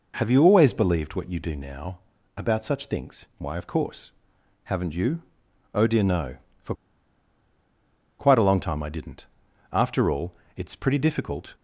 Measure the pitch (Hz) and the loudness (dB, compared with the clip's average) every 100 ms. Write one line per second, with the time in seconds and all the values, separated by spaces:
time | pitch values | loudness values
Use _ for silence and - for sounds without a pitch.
0 | _ - 110 127 170 202 139 - 95 85 | _ -4 2 6 8 8 6 4 2 2
1 | 76 92 87 87 82 73 69 69 80 92 | -2 -8 -6 -6 -6 -8 -10 -10 -10 -12
2 | _ _ _ - 95 110 - 139 - 87 | _ _ _ -8 -2 -2 -2 -6 -4 -6
3 | 65 - - _ 71 82 - 160 - - | -6 -16 -20 _ -8 -6 -4 -2 -2 -8
4 | - _ _ _ _ _ - 92 90 82 | -20 _ _ _ _ _ -6 -4 -2 -2
5 | 107 165 _ _ _ _ _ - 110 113 | -2 -2 _ _ _ _ _ 0 2 4
6 | 98 87 67 64 _ _ - - _ _ | 2 0 -2 -10 _ _ -10 -10 _ _
7 | _ _ _ _ _ _ _ _ _ _ | _ _ _ _ _ _ _ _ _ _
8 | _ _ 139 123 98 98 85 76 76 78 | _ _ 4 6 6 4 0 -4 -4 -8
9 | 71 67 - _ _ _ _ 95 123 - | -10 -16 -20 _ _ _ _ -2 0 0
10 | 95 71 87 _ _ - 87 - 139 139 | 0 0 -6 _ _ -12 -12 -4 -2 0
11 | 151 143 127 143 - - | 0 -2 -6 -8 -10 -20